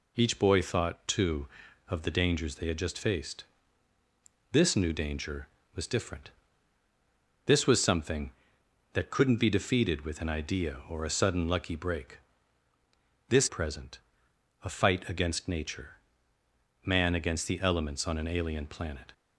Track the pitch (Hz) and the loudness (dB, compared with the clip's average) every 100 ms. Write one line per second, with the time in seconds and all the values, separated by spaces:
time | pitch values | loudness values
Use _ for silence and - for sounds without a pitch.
0 | _ - 117 - 101 98 87 95 85 - | _ 0 0 4 6 6 4 0 0 -4
1 | - - 90 76 69 - - _ - 87 | -4 0 0 0 -6 -16 -20 _ -6 -4
2 | 82 85 90 82 80 - 82 80 90 - | 0 0 2 0 -4 -6 -6 -4 -4 -4
3 | 110 87 67 - - _ _ _ _ _ | -4 -4 -6 -14 -18 _ _ _ _ _
4 | _ _ _ _ _ 135 175 107 87 80 | _ _ _ _ _ 2 4 2 0 0
5 | 76 73 - 71 71 _ _ - - 120 | -4 -6 -8 -10 -12 _ _ -12 -4 -4
6 | - 76 - _ _ _ _ _ _ _ | -4 -16 -16 _ _ _ _ _ _ _
7 | _ _ _ _ - 143 - 117 - 87 | _ _ _ _ 2 4 6 4 4 2
8 | 76 78 71 _ _ _ _ _ _ 98 | 0 -6 -6 _ _ _ _ _ _ -6
9 | - - 135 117 110 95 - 127 101 76 | -4 2 2 4 4 2 2 0 2 0
10 | 76 76 80 78 76 95 80 67 - 80 | -4 -6 -4 -4 -2 -2 -2 -6 -10 -6
11 | 78 - 98 90 82 90 - 82 90 82 | -4 2 2 2 0 -2 -2 -6 -4 -6
12 | - - _ _ _ _ _ _ _ _ | -8 -20 _ _ _ _ _ _ _ _
13 | _ _ _ 127 - - 80 76 65 - | _ _ _ 4 4 -2 -4 -4 -14 -20
14 | _ _ _ _ _ _ 95 - 104 92 | _ _ _ _ _ _ -12 2 2 2
15 | - 87 85 82 - 82 76 - - - | -2 0 0 0 -4 -4 -4 -10 -16 -20
16 | _ _ _ _ _ _ _ _ - 92 | _ _ _ _ _ _ _ _ 0 2
17 | 87 85 82 82 - 90 95 85 76 71 | 2 2 0 -2 -2 0 2 2 -2 -4
18 | - 78 80 87 82 78 76 - 82 69 | -4 -2 -2 -2 -2 -4 -8 -8 -8 -8
19 | - _ _ | -16 _ _